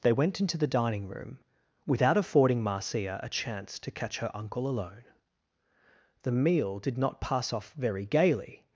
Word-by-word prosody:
They 120 Hz, -, +6 dB
went 150 Hz, +11 st, +2 dB
into 185 Hz, -4 st, +1 dB
the 150 Hz, -2 st, +2 dB
dining 115 Hz, -6 st, 0 dB
room 95 Hz, -, -12 dB, 0.5 s
without 130 Hz, +9 st, +4 dB
affording 135 Hz, -, +5 dB
Marcia 100 Hz, -1 st, -3 dB
a -, -, -8 dB
chance -, -, -5 dB
to -, -, -9 dB
catch -, -, -5 dB
her -, -, -3 dB
uncle 110 Hz, +5 st, -5 dB
alone. 115 Hz, -4 st, -5 dB, 1.2 s
The 130 Hz, -, -1 dB
meal 130 Hz, -, +2 dB
did 125 Hz, +4 st, -3 dB
not 135 Hz, 0 st, -1 dB
pass 130 Hz, -2 st, -1 dB
off 105 Hz, -3 st, -6 dB
very 105 Hz, -7 st, -2 dB
gaily. 100 Hz, -, +2 dB
120 Hz, 165 wpm, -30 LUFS, 105-135 Hz, 1.2 s, They